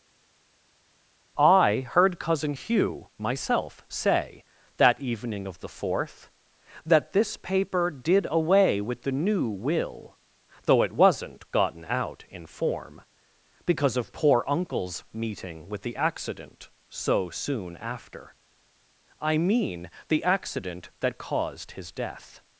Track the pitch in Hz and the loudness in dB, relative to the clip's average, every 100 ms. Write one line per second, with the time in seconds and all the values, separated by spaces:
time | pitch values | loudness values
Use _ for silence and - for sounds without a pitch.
0 | _ _ _ _ _ _ _ _ _ _ | _ _ _ _ _ _ _ _ _ _
1 | _ _ _ - 151 190 123 113 131 175 | _ _ _ 4 6 8 6 2 2 4
2 | 190 175 - 160 147 139 - 226 104 76 | 4 2 -2 0 0 -4 0 2 2 -2
3 | - - 107 131 - 233 76 - _ - | -12 -6 -4 -4 -2 -2 -2 -14 _ -2
4 | 202 139 73 82 _ _ _ - 131 120 | 2 2 0 -14 _ _ _ 4 4 4
5 | 131 113 120 104 95 87 101 - 98 92 | -4 -4 -4 -4 -6 -8 -12 -6 -2 -2
6 | 156 - - _ _ _ _ - 160 156 | -4 -10 -20 _ _ _ _ -16 2 2
7 | - 190 226 - - 190 190 180 175 143 | 2 -2 -2 -6 -4 -2 0 -2 -2 -4
8 | 151 190 - 160 160 196 180 101 104 120 | 2 2 2 -2 4 4 4 2 -2 -4
9 | 139 131 185 202 123 95 120 170 82 60 | -2 0 0 0 -2 -2 -2 -2 -2 -8
10 | 50 _ _ _ _ - - 127 104 113 | -16 _ _ _ _ -6 4 4 4 6
11 | 190 147 85 67 - 117 92 71 82 127 | 6 6 -8 -14 -2 2 2 -2 -6 -4
12 | 95 71 - 92 80 - 160 85 73 73 | -4 -8 -14 -14 -14 -4 -2 -2 -8 -18
13 | - _ _ _ _ _ - 165 143 120 | -20 _ _ _ _ _ -2 2 2 0
14 | 113 - 151 123 - 147 180 120 92 - | -4 2 4 4 4 -2 0 -4 -4 -8
15 | - 113 113 101 92 80 85 101 120 - | -10 -6 -4 -4 -10 -10 -8 -8 -6 -4
16 | 160 - - 95 78 _ - _ _ - | -4 -4 -10 -8 -12 _ -20 _ _ -6
17 | - 110 90 - - 131 90 85 113 123 | 0 0 0 -6 -4 -4 -6 -8 -10 -10
18 | - 73 65 _ _ _ _ _ _ _ | -12 -18 -18 _ _ _ _ _ _ _
19 | _ _ 156 156 175 240 143 87 87 - | _ _ 0 2 2 2 0 -4 -10 -16
20 | - 156 175 190 - 127 92 87 - _ | -2 -2 0 -2 -4 -6 -6 -8 -12 _
21 | 127 - - 139 85 73 - - 87 - | -4 -4 -6 -2 -2 -6 -14 -12 -12 -8
22 | 110 69 - - _ | -8 -8 -18 -20 _